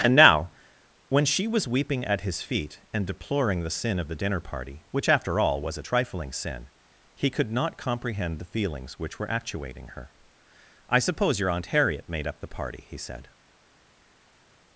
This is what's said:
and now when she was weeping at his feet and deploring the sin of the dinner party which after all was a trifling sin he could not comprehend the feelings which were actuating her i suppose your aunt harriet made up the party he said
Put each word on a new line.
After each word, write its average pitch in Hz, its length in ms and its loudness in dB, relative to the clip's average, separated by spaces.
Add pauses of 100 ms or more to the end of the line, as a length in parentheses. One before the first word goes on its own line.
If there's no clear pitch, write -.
and 123 140 6
now 90 340 10 (600)
when 143 160 4
she 190 220 0
was 226 200 0
weeping 131 360 0
at 98 180 0
his 95 200 -4
feet 85 400 -4 (100)
and 104 140 0
deploring 98 580 0
the 82 60 -2
sin 101 300 -2
of 80 80 -2
the 80 80 -4
dinner 98 240 -2
party 67 500 -8
which 135 180 -2
after 92 320 2
all 73 220 2
was 73 160 -4
a 78 60 -10
trifling 90 500 -2
sin 62 380 -8 (460)
he 143 140 0
could 123 220 0
not 131 260 -2
comprehend 101 640 -4
the 82 60 -8
feelings 78 520 -4
which 80 220 -6
were 107 100 -4
actuating 65 600 -6
her 62 240 -14 (760)
i 123 120 4
suppose 151 400 2
your 92 100 2
aunt 87 240 -2
harriet 107 340 0
made 78 200 -2
up - 100 -8
the - 80 -10
party - 420 -8
he - 80 -10
said - 320 -12 (1500)